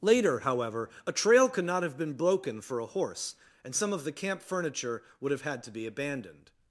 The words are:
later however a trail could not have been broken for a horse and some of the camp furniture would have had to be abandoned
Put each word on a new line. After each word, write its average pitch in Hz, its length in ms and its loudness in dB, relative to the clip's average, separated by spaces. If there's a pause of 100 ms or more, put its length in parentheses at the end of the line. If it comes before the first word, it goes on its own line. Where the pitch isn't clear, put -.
later 202 380 4
however 113 500 -2 (160)
a 180 60 -2
trail 247 360 6
could 185 180 -2
not 180 180 0
have 147 140 -4
been 156 160 -4
broken 147 480 0
for 123 180 -4
a 113 80 -4
horse 135 480 -4 (280)
and 127 120 -10
some 202 180 0
of 165 100 -4
the 147 80 -2
camp 190 300 -4
furniture 139 640 -4 (160)
would 139 120 -2
have 135 120 -2
had 139 200 -4
to 117 80 -14
be 110 140 -8
abandoned 113 680 -8 (200)